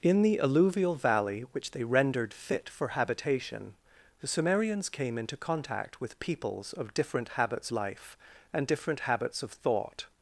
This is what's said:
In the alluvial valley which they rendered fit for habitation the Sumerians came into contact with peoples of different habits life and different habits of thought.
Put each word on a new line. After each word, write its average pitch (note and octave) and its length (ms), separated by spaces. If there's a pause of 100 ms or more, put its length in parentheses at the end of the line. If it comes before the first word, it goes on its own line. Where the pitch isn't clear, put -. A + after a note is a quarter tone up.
In G3 200
the G#3+ 160
alluvial F3+ 560
valley G#2+ 560
which - 200
they B2 120
rendered B2 500
fit - 360
for - 200
habitation A#2 840 (440)
the - 80
Sumerians G3 640
came A#2+ 300
into A2+ 180
contact C#3 640
with - 180
peoples G2+ 540
of A2+ 220
different B2+ 340
habits - 420
life G2+ 460 (340)
and C#3+ 140
different D3+ 340
habits B2 420
of A#2+ 80
thought. - 540 (180)